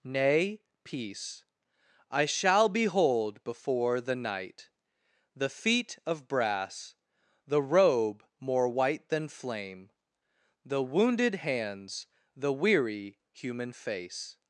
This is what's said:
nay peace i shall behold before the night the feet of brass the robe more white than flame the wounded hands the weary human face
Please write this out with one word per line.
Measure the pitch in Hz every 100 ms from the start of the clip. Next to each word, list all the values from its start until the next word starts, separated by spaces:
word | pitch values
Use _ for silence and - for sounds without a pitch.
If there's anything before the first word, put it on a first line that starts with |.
nay | 131 135 135 156 196 214 _ _
peace | - 143 107 98 - - _ _ _ _ _ _ _
i | 135
shall | 147 - 190 196 220
behold | 202 220 180 156 120 107 101
before | - - - 123 120 123
the | 123
night | 127 117 98 92 - - _ _ _ _ _ _
the | 131 135
feet | - 220 240 226 - -
of | 160 131
brass | 135 110 101 95 - - _ _ _ _ _ -
the | 147
robe | 135 175 185 123 110 104 _ _
more | 131 127 123
white | 123 131 156 _
than | 156 156
flame | - 127 110 98 92 95 _ _ _ _ _ _ _
the | 127 139
wounded | 127 151 240 240 240 196
hands | 160 123 107 98 98 - - _ _ -
the | 143
weary | 135 196 185 117 107 101 - _
human | - 127 120 123
face | 120 - 98 90 - - -